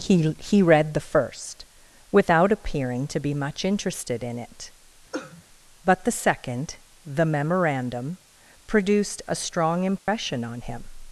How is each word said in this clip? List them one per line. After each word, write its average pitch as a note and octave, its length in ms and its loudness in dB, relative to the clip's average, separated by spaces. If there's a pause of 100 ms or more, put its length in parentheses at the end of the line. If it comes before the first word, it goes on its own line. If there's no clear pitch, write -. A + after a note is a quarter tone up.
He D#3+ 380 2
he G3+ 240 4
read D#3 320 6
the D3+ 120 -4
first - 580 -2 (460)
without F#3+ 400 6
appearing C3 540 -2
to D#3 140 -4
be D3 160 -2
much C#3+ 280 -6
interested F#3 600 -4
in A#2+ 160 -8
it. - 320 -16 (1160)
But F#3 180 2
the A#3 80 0
second, C#3 640 -4 (300)
the D#3 200 0
memorandum, D3 920 -2 (480)
produced G#3 600 0
a E3 100 -2
strong E3+ 480 -2
impression F#3+ 600 -2
on A#2 160 -10
him. A#2+ 260 -10 (260)